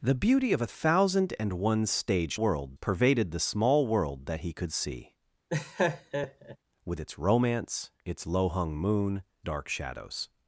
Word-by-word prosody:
The 135 +3 +3
beauty 255 - +4
of 120 - +3
a 120 - -6
thousand 190 +3 +3
and 105 -3 -2
one 110 +4 +1
stage 95 -2 0
world 75 -12 -1
pervaded 110 - +2
the 85 - -5
small 130 +10 +3
world 70 - -1
that 80 -1 -4
he 85 +1 -5
could 85 0 -6
see, - - -4 1.7
with 85 -2 -5
its 80 - -10
romance, 120 +7 +1 0.2
its - - -7
low 95 +2 +2
hung 85 -4 -3
moon, 100 +2 0 0.2
dark - - -6
shadows. - - -5
100 Hz, 150 wpm, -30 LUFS, 85-120 Hz, 1.7 s, beauty